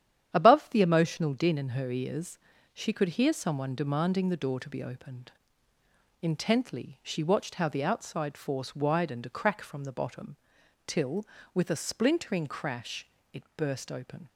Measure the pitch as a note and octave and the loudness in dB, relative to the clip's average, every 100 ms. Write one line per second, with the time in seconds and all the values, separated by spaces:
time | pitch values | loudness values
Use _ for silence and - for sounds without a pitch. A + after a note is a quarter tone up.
0 | _ _ _ F3+ G3 D4 - A3+ F3+ E3 | _ _ _ 8 10 10 6 2 6 6
1 | E3 - D#3+ C3 E3+ D3 C3+ B2+ C3 B2+ | 4 0 -2 0 0 0 -2 -4 -2 -4
2 | C3 D3 F3 - _ _ _ - - - | -4 -6 -8 -14 _ _ _ -6 -4 0
3 | F#3 D#3 C4+ - F3+ C#3+ C3+ B2+ C#3+ C#3+ | 0 2 2 2 -2 -2 -4 -2 0 2
4 | F3 F#3 F#3 F3 C3+ C3 D3 C3 C3 B2+ | 2 2 0 0 -2 -4 -6 -8 -8 -10
5 | - B2 B2 _ _ _ _ _ _ _ | -12 -14 -16 _ _ _ _ _ _ _
6 | _ _ E3+ D3+ - A#3 B3+ B2+ - - | _ _ -2 -2 2 2 2 -10 -10 -16
7 | - - D3+ G#3 - - D#3+ C#3 D3 A#3 | -8 -4 2 0 0 -2 -2 0 -2 -2
8 | - F3 D3 - - C3+ B2+ D3 D3 E3 | -4 -6 -6 -6 -4 -4 -4 -2 2 2
9 | E3+ A#2+ B2 - G#3+ F#3+ - D3 C#3 B2+ | 0 -4 -8 0 0 0 -12 -10 -8 -4
10 | C3+ - - D3 _ _ _ _ - F3+ | -6 -6 -16 -16 _ _ _ _ -4 -2
11 | C3 F3+ G#3+ - - F#3 E3 D#3+ - - | -2 -4 -8 -20 -4 -2 0 -2 -4 2
12 | A#3+ E4 - F#3 D3 - D3+ B2 - - | 2 2 0 -4 -4 -4 -6 -6 -8 -12
13 | - _ _ C#3 _ - D3 C3 - C3 | -14 _ _ -16 _ -4 -2 -2 -8 -12
14 | B2 D#3 - | -10 -16 -16